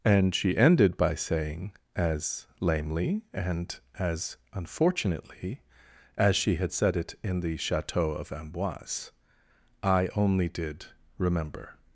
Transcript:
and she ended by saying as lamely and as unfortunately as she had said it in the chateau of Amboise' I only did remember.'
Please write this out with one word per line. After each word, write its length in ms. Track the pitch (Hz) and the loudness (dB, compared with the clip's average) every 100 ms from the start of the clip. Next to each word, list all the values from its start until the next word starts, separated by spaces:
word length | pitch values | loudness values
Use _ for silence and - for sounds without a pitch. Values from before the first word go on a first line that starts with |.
and 300 | 110 101 95 | 6 4 4
she 240 | - 92 90 | 2 0 4
ended 400 | 135 170 98 - | 6 8 4 4
by 180 | 82 | 0
saying 580 | 80 - 80 78 80 98 - _ | 0 -2 -2 -2 -6 -10 -12 _
as 520 | - 85 78 - - - _ | -2 0 0 -4 -8 -14 _
lamely 640 | 87 78 78 80 107 214 - | 0 0 -2 -2 -2 -2 -6
and 460 | - 92 85 87 - _ - | -4 -2 -2 -6 -10 _ -6
as 380 | 92 82 - - _ | -4 -2 -6 -12 _
unfortunately 1080 | 98 85 - 170 175 98 82 - - 92 131 _ - - - _ - | -10 -8 0 0 2 -2 -2 -8 -10 -8 -8 _ -20 -20 -20 _ 0
as 180 | 104 | 2
she 200 | 92 - | 2 0
had 160 | 85 90 | 0 -2
said 240 | - 101 | 0 0
it 200 | 85 82 - | 0 -4 -8
in 160 | 95 92 | -4 -2
the 180 | 85 78 | -2 -4
chateau 540 | - 80 - 90 80 | -2 -2 -2 -2 -2
of 200 | 76 76 | -2 -8
Amboise' 800 | 78 78 85 95 - - - - _ _ _ _ _ _ _ | -10 -8 -4 -4 -6 -10 -10 -10 _ _ _ _ _ _ _
I 260 | 98 92 92 | 2 2 2
only 340 | 104 101 95 87 | 2 2 4 0
did 380 | - 80 76 - - _ - | -2 -6 -6 -16 -20 _ -2
remember.' 600 | 90 85 78 - - - _ | 0 2 -2 -10 -14 -20 _